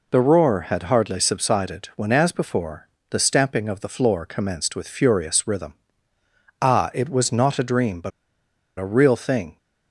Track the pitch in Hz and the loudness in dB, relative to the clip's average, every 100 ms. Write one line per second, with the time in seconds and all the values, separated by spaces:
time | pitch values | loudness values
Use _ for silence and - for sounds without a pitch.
0 | _ 127 127 170 156 95 - 92 87 123 | _ 2 6 4 4 0 -2 -6 2 2
1 | 104 92 - 101 - 107 92 82 - - | 2 -2 -2 -2 0 -2 -2 -10 -14 -8
2 | 107 127 170 - 165 104 82 76 _ _ | 0 2 2 -2 -4 -4 -6 -12 _ _
3 | _ - - 147 135 120 107 98 104 - | _ -2 2 2 2 -2 -4 -8 -10 0
4 | 123 90 82 - 98 82 - 98 - - | 0 0 -4 -6 -6 -4 -6 -6 -12 0
5 | 131 101 80 - - 98 80 - _ _ | 2 2 0 -4 -2 -6 -8 -16 _ _
6 | _ _ _ _ _ _ 131 117 85 139 | _ _ _ _ _ _ 2 2 2 -4
7 | 131 131 120 113 135 139 123 123 120 87 | -2 0 0 2 2 0 -2 0 0 -4
8 | 95 _ _ _ _ _ _ - 95 113 | -10 _ _ _ _ _ _ -10 0 4
9 | 143 117 - 127 80 _ _ _ _ | 6 4 0 -4 -4 _ _ _ _